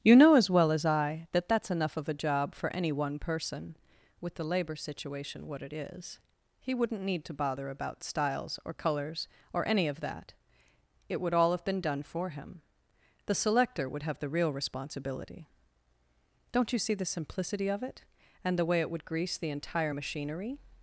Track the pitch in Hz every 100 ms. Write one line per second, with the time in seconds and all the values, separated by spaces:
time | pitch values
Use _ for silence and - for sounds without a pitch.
0 | 214 247 311 294 185 180 160 156 160 156
1 | 147 160 165 180 175 220 - 170 156 -
2 | 147 147 156 143 143 - 156 - 165 143
3 | 143 147 - 160 - 143 165 160 _ _
4 | _ _ 175 - 156 185 165 156 - 147
5 | 139 143 143 147 151 143 139 156 143 -
6 | - - _ _ _ _ - 254 226 214
7 | 196 175 - 147 143 135 139 139 139 -
8 | - - 143 139 - - - - 165 147
9 | 147 165 - - _ 180 - 214 160 143
10 | 147 - - _ _ _ _ _ _ _
11 | _ 185 175 170 170 175 - 190 165 143
12 | - 165 180 143 - 160 _ _ _ _
13 | _ _ - 202 214 226 247 - 131 147
14 | 151 - 143 165 165 139 - 143 135 139
15 | 139 131 - - 156 _ _ _ _ _
16 | _ _ _ _ _ 247 240 233 - 196
17 | 185 - 156 - 180 196 196 202 247 -
18 | - _ _ _ 185 175 170 175 156 165
19 | - 160 180 - 156 143 - 170 156 143
20 | 135 151 147 160 214 285 - -